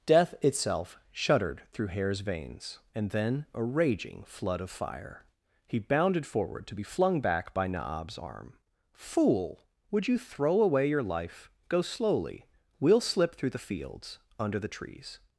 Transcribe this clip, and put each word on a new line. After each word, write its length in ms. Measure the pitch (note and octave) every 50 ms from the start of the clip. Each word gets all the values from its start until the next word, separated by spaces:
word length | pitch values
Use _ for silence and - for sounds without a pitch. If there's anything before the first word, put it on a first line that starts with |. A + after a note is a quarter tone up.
| _
Death 280 | - D#3 E3 F3+ - - -
itself 560 | - C#3+ C3+ - - G#2 F2+ D#2+ F2 - - - _ _
shuddered 520 | - - - - D3+ B2 G2+ D#2+ C2+ - - _
through 160 | - - A2
Hare's 340 | F#2+ E2+ G2 G2 G2 G2 G2
veins 580 | G2 G2+ F2+ D#2+ C#2+ A#1+ A#1 - - - - - _ _ _
and 160 | A2+ G#2 G2+
then 340 | - G#2+ G#2+ A2+ C3 C#3+ D3+ _ -
a 100 | A#2 A2+
raging 600 | A#2 C3 D#3 E3+ D3 G#2+ - - - - - -
flood 360 | - - - G#2 F#2+ F2+ F2
of 100 | F#2 F#2+
fire. 560 | - - - - - - - - - - - _ _ _ _ _ _ _ _
He 120 | _ - A#2
bounded 460 | G2+ _ C#3 D3 F3 G3 F#3 E3+ C#3+
forward 420 | - - A2+ F#2+ - - - -
to 80 | - -
be 80 | - G#2
flung 380 | - - - F#3 F#3+ F#3 D#3
back 320 | B2 F#2+ E2+ E2 - - -
by 140 | F#2+ F#2
Naab's 500 | F#2 F#2 E2+ A#1 B1 D#2 D#2+ D#2+ E2 -
arm. 420 | - - C#2+ A1 G1+ G#1 - - _ _ _ _ _ _ _ _
"Fool! 760 | - - - - E4+ D#4 A3+ C3 F#2+ F2+ D#2 - - _ _ _ _ _ _
Would 160 | G3+ G#3+ G3
you 100 | - B3
throw 440 | A#3+ - - - - C#3+ D3+ F3+ A3
away 260 | A3 F#3+ C#3+ C3+ C3+
your 160 | C#3+ D3+ D3 B2
life? 480 | F#2+ E2 E2+ E2+ E2+ - - - - _ _ _
Go 140 | _ - F3
slowly. 640 | E3+ - - - A3+ G#3+ E3+ A2 E2 B1 G1+ - - _ _ _ _ _ _ _
We'll 200 | C3 D3+ G#3 A#3+
slip 360 | - - - F#3+ E3+ E3+ -
through 160 | - - C3
the 60 | -
fields, 600 | - - - G#2 E2 C#2 C2 - - - - - - _ _ _
under 200 | - A2 G#2 G2+
the 100 | G#2 G2+
trees." 520 | G#2+ - - - - - - - - - - _ _ _